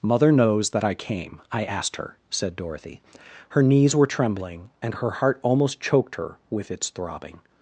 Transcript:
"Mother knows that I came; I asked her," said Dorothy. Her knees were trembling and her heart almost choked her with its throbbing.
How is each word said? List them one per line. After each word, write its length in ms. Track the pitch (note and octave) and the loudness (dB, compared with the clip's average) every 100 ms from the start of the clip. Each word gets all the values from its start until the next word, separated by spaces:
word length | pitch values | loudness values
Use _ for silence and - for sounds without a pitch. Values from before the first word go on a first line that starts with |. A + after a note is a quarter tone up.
"Mother 300 | G#2+ A#2+ D3+ | 0 4 6
knows 400 | C#3+ A2+ G#2+ G#2 | 6 4 2 0
that 120 | A2 | -2
I 100 | G#2 | -2
came; 480 | F#2 - G2 E2 D#2+ _ | -4 -6 -8 -8 -16 _
I 140 | A2+ | -6
asked 320 | G2+ G2+ - - | -4 -6 -6 -8
her," 220 | - _ _ | -12 _ _
said 260 | - G2 F2 | -6 -6 -6
Dorothy. 460 | F2 D#2 - - _ - - - - | -10 -10 -14 -20 _ -20 -20 -20 0
Her 140 | D3 | 4
knees 320 | C3+ C#3 C#3 D3 | 6 6 6 4
were 100 | C#3 | 2
trembling 640 | - A#2+ G2 F#2 E2+ F#2+ _ | 2 -2 -2 -8 -12 -18 _
and 140 | A#2 A2 | -8 -4
her 140 | A#2+ | -6
heart 280 | - C3 B2+ | 0 -2 0
almost 380 | A#2+ C3 C#3 - | 0 2 0 -4
choked 360 | - C#3 - - | 2 2 2 -8
her 220 | E2 - _ | -10 -12 _
with 200 | A2 G2 | -8 -6
its 200 | F2+ - | -8 -8
throbbing. 500 | - F2 D#2 D2 E2+ _ _ | -8 -10 -10 -14 -18 _ _